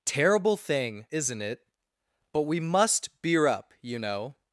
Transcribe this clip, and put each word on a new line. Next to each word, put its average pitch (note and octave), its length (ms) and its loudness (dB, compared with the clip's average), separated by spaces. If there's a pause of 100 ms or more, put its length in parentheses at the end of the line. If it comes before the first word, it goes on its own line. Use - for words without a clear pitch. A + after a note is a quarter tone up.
Terrible F#3+ 520 2
thing, A#2 540 -4
isn't C#3+ 300 -4
it? G#2 200 -6 (720)
but D3+ 100 0
we D3+ 160 -2
must F3+ 600 0
beer D#3+ 260 4
up, G#2 340 -2
you A#2+ 180 -8
know." G#2+ 360 -6 (180)